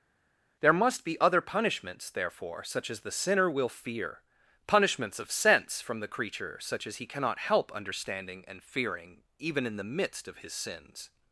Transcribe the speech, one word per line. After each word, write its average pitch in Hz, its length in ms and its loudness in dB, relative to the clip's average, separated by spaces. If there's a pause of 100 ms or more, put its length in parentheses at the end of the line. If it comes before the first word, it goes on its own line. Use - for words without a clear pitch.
(600)
There 151 120 10
must 226 320 4
be 165 160 -4
other 175 200 8
punishments, 156 720 -2
therefore, 87 540 -4
such - 260 -6
as 110 100 -6
the 101 120 -8
sinner 185 380 2
will 135 180 0
fear, 113 540 -6 (440)
punishments 180 540 4
of 110 100 -10
sense - 500 4
from 113 200 -6
the 104 80 -6
creature, 98 520 -6
such - 260 -6
as 110 100 -8
he 117 100 -10
cannot 131 320 -2
help - 340 2
understanding 95 760 -6
and 95 160 -16
fearing, 90 580 -6 (160)
even 143 280 -2
in 110 100 -4
the 101 80 -6
midst 143 420 -4
of 92 120 -12
his - 160 -14
sins. - 560 -12 (220)